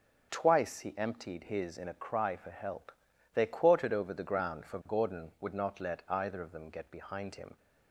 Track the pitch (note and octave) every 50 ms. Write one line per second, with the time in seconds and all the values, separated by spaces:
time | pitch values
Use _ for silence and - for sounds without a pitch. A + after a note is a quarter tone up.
0 | _ _ _ _ _ _ - - - E3 E3 D3+ A2+ - - - - A2 - G2+
1 | G#2+ A2+ A#2 - - G#2 F2+ E2 - - G#2+ G2+ F#2 E2+ E2 - F2+ F2 E2 _
2 | - - - A2 A2 G2+ F2+ F2+ - F2 - - - G2 F2 - - - - _
3 | _ _ _ _ _ _ _ A#2 A2+ A2 - - - E3 F3 D#3+ - A#2 G#2+ G#2
4 | G2 F2+ F#2 F#2+ F2+ - G2+ F#2+ F#2 F2 D#2+ D#2 - - - F#2 - - G#2+ A2
5 | A2+ G#2+ G2 E2+ E2 E2 - _ G2 G2 G2+ G2 G2+ G2 F#2 - F#2+ F2+ E2+ -
6 | - - F#2 F#2+ F#2+ G2 F#2+ F#2 F2 D#2+ E2+ D#2 D#2 D#2 D#2 E2 D#2+ _ - E2
7 | - - F#2+ G2 G2+ G2 - - - - - _ _ _ _ _ _ _